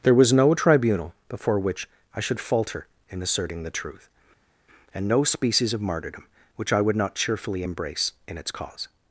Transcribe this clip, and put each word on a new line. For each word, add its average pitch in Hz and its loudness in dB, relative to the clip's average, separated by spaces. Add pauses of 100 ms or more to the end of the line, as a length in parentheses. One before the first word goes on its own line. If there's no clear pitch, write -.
There 123 6
was 123 8
no 135 6
tribunal 117 2 (160)
before 107 -2
which 95 -2 (280)
I - -6
should - -4
falter - -4 (220)
in 92 -8
asserting 85 -4
the 80 -8
truth, - -12 (840)
and 98 -4
no 120 4
species 120 0
of 110 -4
martyrdom 82 -6 (300)
which 110 -2
I 107 4
would 104 2
not 101 -2
cheerfully 101 -4
embrace 82 -6 (140)
in 85 -10
its - -10
cause. - -12 (220)